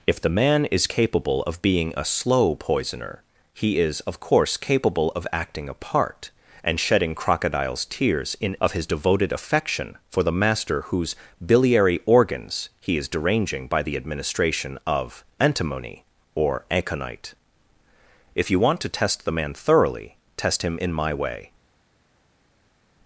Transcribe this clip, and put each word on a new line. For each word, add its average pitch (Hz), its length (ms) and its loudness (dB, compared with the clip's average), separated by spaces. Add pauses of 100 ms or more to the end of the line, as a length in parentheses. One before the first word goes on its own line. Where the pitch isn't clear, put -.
If 90 120 2
the 87 100 0
man 139 360 2
is - 220 0
capable 80 580 0
of 85 180 -4
being 87 340 2
a 71 100 -4
slow 120 500 2
poisoner, 67 680 -4 (300)
he 101 260 0
is, 78 220 0
of - 200 -6
course, - 360 2
capable 92 580 0
of 87 180 -6
acting 80 340 -6
a 69 60 -10
part, - 580 -4 (320)
and 82 160 -2
shedding 90 360 2
crocodile's 73 720 -2
tears 78 540 -2
in 95 220 -4
of - 120 2
his 82 140 -4
devoted 92 460 2
affection - 640 -4 (100)
for - 160 0
the 82 100 2
master 92 500 0
whose 87 320 -4 (300)
biliary 110 640 4
organs 78 600 2 (100)
he 85 180 0
is 71 120 -4
deranging 82 580 0
by 78 160 0
the 76 140 -4
administration 71 920 -4
of 67 380 -4 (160)
antimony, 69 640 -2 (300)
or 71 360 0
aconite. 71 640 -4 (1000)
If - 160 -2
you 92 80 4
want 139 220 2
to 104 80 -6
test - 360 -2
the - 80 -2
man 76 220 -2
thoroughly, 69 640 2 (200)
test - 260 -2
him 82 160 -2
in 87 140 -2
my 78 220 -2
way. 64 360 -6 (1600)